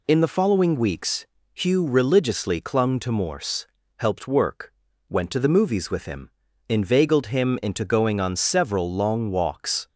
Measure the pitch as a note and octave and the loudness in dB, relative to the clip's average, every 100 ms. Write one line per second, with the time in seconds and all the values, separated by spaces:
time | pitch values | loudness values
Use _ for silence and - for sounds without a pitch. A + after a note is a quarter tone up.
0 | - D#3+ D#3+ - F#3+ G3 F3+ C#3+ A2+ D#2+ | 4 2 2 2 2 4 2 2 0 0
1 | - - - _ _ - F3+ F#3 D#3+ B2+ | -6 -8 -10 _ _ -4 0 0 2 2
2 | B2+ F#3+ C3+ G2 - E2+ - C3 B2+ C3 | 4 2 2 -4 -2 -4 -2 0 0 -2
3 | B2 A2 F2 C#2+ - - - _ _ _ | -2 -2 -2 -6 -8 -10 -10 _ _ _
4 | A2+ - - C3+ F2 - - _ _ _ | -2 -2 0 0 0 -4 -20 _ _ _
5 | _ F#2+ F2 B2+ C3+ F3+ G3+ G#2 - F2+ | _ -4 -2 0 2 2 2 -2 -4 -6
6 | - C#2 C2+ _ _ _ - A2 F#2 B2+ | -6 -12 -14 _ _ _ -4 -2 2 2
7 | D#3 D3+ G#2 C3 B2+ B2+ G#2 F#2 G2 A2 | 4 2 0 -2 -2 -2 -4 -4 0 2
8 | A2 G#2 F#2 F#2 - F3+ C#3+ G2+ F2 F#2 | 2 0 -2 -2 0 0 0 0 -2 0
9 | G#2 A2+ A2 F#2 E2 C#2+ - - - | 0 -2 -2 0 -2 -4 -8 -8 -8